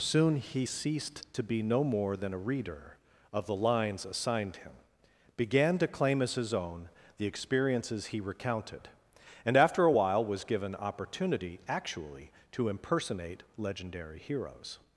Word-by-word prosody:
Soon 155 0 +5
he 130 +1 -2
ceased 150 +4 -3
to 125 - -2
be 110 +1 -1
no 120 +6 +3
more 105 -7 +1
than 100 0 -5
a 95 - -4
reader 125 +7 -5 0.4
of - - -2
the 105 - -2
lines 110 -2 +1
assigned 105 -1 -1
him, - - -16 0.6
began 140 - +4
to 165 -3 +3
claim 135 -2 +2
as 125 - +1
his 115 -2 -2
own 85 -1 -3 0.3
the 105 - -2
experiences 120 -1 0
he 110 - -4
recounted, 110 +3 -5 0.6
and 115 +3 +6
after 165 +4 +8
a 165 - +9
while 95 -4 +5
was 100 -3 -3
given 100 -4 -2
opportunity 100 - -3
actually 70 -1 -5 0.2
to 120 -3 0
impersonate 100 - -3 0.2
legendary 90 -6 -7
heroes. - - -7
110 Hz, 150 wpm, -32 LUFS, 95-130 Hz, 0.6 s, a